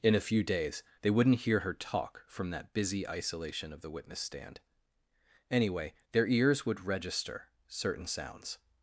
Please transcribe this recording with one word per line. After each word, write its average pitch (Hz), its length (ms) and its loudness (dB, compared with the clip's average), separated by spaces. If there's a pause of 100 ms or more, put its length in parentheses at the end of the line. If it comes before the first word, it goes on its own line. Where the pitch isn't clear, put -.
In 107 120 8
a 101 60 4
few 110 220 2
days 85 400 -2 (180)
they 104 100 4
wouldn't 120 300 6
hear 110 200 4
her 92 120 -4
talk - 560 -6
from 90 220 -6
that - 220 -10
busy 98 340 -2
isolation 82 680 -6
of 76 80 -14
the 78 100 -10
witness - 300 -10
stand; - 400 -10 (880)
anyway 92 420 0 (200)
their 113 140 6
ears 127 380 4
would 107 200 -2
register - 680 -4 (160)
certain - 400 -4
sounds. - 520 -8 (240)